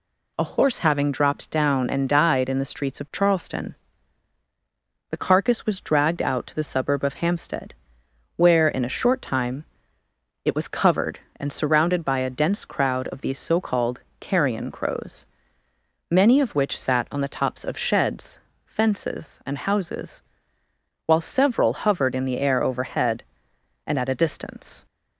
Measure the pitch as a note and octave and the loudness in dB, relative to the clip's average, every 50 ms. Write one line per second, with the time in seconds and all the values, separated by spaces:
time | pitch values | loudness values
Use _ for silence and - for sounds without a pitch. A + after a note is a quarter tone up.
0 | _ _ _ _ _ _ _ - D#3+ - - - C4 C4+ - - - D#3+ D3 C#3+ | _ _ _ _ _ _ _ -4 -4 -2 2 2 2 2 2 2 2 2 2 4
1 | C#3+ D3 C3+ - D3 C#3+ C#3+ - - - - D#3 D3+ D3 C#3 C3 B2+ B2 C3+ C#3 | 2 0 2 2 2 2 2 -2 -8 -2 0 2 2 2 2 2 0 0 0 0
2 | C3+ B2+ C#3+ D3 D#3+ E3+ C#3+ C3 C3 B2+ C3 C3+ C3+ - - - C#3+ C#3 - - | 0 2 4 4 4 4 2 2 2 0 0 -2 -2 -4 -4 -4 -4 -6 -4 -6
3 | C#3+ _ - - G3+ G3+ G3 F3+ - - - - - - - _ _ _ _ _ | -12 _ -2 0 2 2 2 0 -4 -6 -8 -6 -6 -8 -10 _ _ _ _ _
4 | _ _ _ _ _ _ _ _ _ _ _ _ _ _ _ _ _ _ _ _ | _ _ _ _ _ _ _ _ _ _ _ _ _ _ _ _ _ _ _ _
5 | _ _ - - - - F#3 G3 - - A#3 - - - G3+ - _ - D#3 D3 | _ _ -8 -8 2 4 4 4 4 2 0 0 -2 -4 -4 -4 _ 0 2 2
6 | D3 D#3+ E3+ E3+ D#3+ C3+ C3 B2 - - - D#3 D3+ - - C3 C3 - C#3+ C#3 | 4 2 0 0 -2 -2 -2 -2 -4 -6 -6 -6 -6 -2 -2 -2 0 0 -2 0
7 | - C#3+ - - E3+ E3+ F3 E3+ - - - - - - - _ _ _ _ _ | 0 -4 -2 0 0 0 0 -2 -4 -8 -8 -8 -8 -12 -18 _ _ _ _ _
8 | _ _ _ _ _ _ _ - E3+ F3 E3+ E3 D#3+ D3+ - C3 B2 B2+ - - | _ _ _ _ _ _ _ 4 6 6 6 6 4 4 2 0 -2 -2 -4 0
9 | - A#3+ C4 B3+ - - C#3 C3 B2 B2 B2+ C#3+ D#3 _ _ _ _ _ _ _ | 2 0 0 0 -2 -2 -2 0 0 -2 -4 -6 -10 _ _ _ _ _ _ _
10 | _ _ _ _ _ _ _ _ _ D3+ - D3+ D#3 - - - - F#3 D#3 - | _ _ _ _ _ _ _ _ _ -2 -2 -2 -4 -4 -4 4 4 4 4 4
11 | - D#2+ - - - _ _ - - C#3+ - - - C#3+ D#3 D3+ D#3+ F3 F3+ E3+ | -2 -4 -6 -10 -20 _ _ -6 -6 -6 -2 -2 0 2 2 2 4 2 0 0
12 | D#3+ C#3 C3+ C3 B2+ B2+ B2+ - D3+ E3+ G#3 - - - - - C#3 C3 B2+ B2+ | 0 -2 -2 -2 -2 -4 -2 0 0 0 0 -4 -6 -10 -2 0 0 0 0 -2
13 | C3 - - C3+ - C3 C3+ - - - E3 F3+ - - - B2 A#2+ A#2+ B2+ - | -4 -6 -8 -6 -4 -4 -4 -6 -2 0 0 0 0 -2 -2 0 0 0 -2 -6
14 | _ _ _ _ - - G3 F3+ D3+ C3+ A2+ - - C#3 - - - - - - | _ _ _ _ -6 -2 0 2 2 2 0 -4 -6 -8 -8 -4 -4 -4 -4 -4
15 | - - - - - _ _ _ _ _ _ _ _ _ _ _ _ _ _ _ | -8 -10 -14 -18 -20 _ _ _ _ _ _ _ _ _ _ _ _ _ _ _
16 | _ _ E3+ F3+ G3 A3 B3+ C#4+ C#4 G#3+ - C#3+ C#3 - - - - - B2+ B2 | _ _ 2 4 6 6 6 6 4 2 2 0 0 0 -2 -4 0 0 2 0
17 | A2 - - C#3+ C#3 C#3 - - C#3 B2+ - - - - - - - - G#3+ F#3+ | 0 -2 -4 -4 -4 -4 -2 -2 -2 -2 -2 -4 -8 -8 -6 -6 -2 0 2 2
18 | C#3 A2 - - - - - - _ _ _ _ _ _ _ - A3 A3 G3+ - | 2 0 -2 -6 -12 -16 -18 -20 _ _ _ _ _ _ _ 0 2 2 0 0
19 | - - - - D#3+ - - _ _ - C#3+ C#3 - G3 G3+ G#3 F3 - - - | -4 -6 -8 -8 -10 -14 -20 _ _ -6 -6 -4 -2 0 0 0 0 -4 -6 -8
20 | - - - - _ _ _ _ _ _ _ _ _ _ _ _ _ _ _ _ | -8 -10 -14 -20 _ _ _ _ _ _ _ _ _ _ _ _ _ _ _ _
21 | _ - D#3+ E3 - - - - C4+ C#4+ A#3 - B2+ A2+ A2+ - - G#3+ G3 - | _ 2 2 2 2 -2 0 2 2 2 2 2 2 2 2 2 0 0 2 2
22 | C#3 C3 C3 C3 C3 C3 B2+ - C#3 C#3 C3 B2 - C3+ B2+ B2+ B2+ - - D#3 | 0 0 0 -2 -2 -2 -2 0 0 0 2 2 0 0 -2 -4 -6 -4 -2 0
23 | C3 A#2+ A2+ - - _ _ _ _ _ _ _ _ _ _ _ _ - D#3 C3 | 0 0 0 -2 -8 _ _ _ _ _ _ _ _ _ _ _ _ -4 -2 -2
24 | B2+ B2 C3 - E3 D#3 - - - - - - - - - - _ _ _ _ | -2 -2 0 0 0 0 0 -6 -10 -10 -10 -14 -16 -16 -16 -18 _ _ _ _
25 | _ _ _ | _ _ _